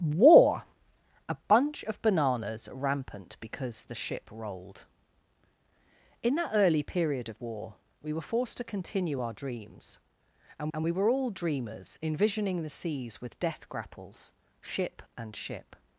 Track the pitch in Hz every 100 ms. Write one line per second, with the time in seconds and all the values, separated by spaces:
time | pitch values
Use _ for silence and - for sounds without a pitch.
0 | 160 156 262 311 113 87 - _ _ _
1 | _ _ - 151 _ 226 294 302 - 214
2 | 226 185 135 123 107 110 - 131 135 143
3 | 131 98 90 - 113 - 127 113 - 113
4 | - 139 - 113 107 92 95 95 - _
5 | _ _ _ _ _ _ _ _ _ _
6 | _ _ 240 294 339 208 190 151 143 180
7 | 160 135 117 107 117 110 98 107 _ _
8 | 151 151 - 226 247 - 233 196 180 196
9 | 175 135 120 110 139 120 101 95 - -
10 | _ _ _ _ - - 156 156 160 170
11 | 208 269 254 190 170 143 117 98 95 -
12 | 160 151 208 214 202 180 156 - 170 143
13 | 120 - 120 - 165 - - 123 104 -
14 | 95 - - _ _ _ - - 185 -
15 | - - 110 107 - 101 - - _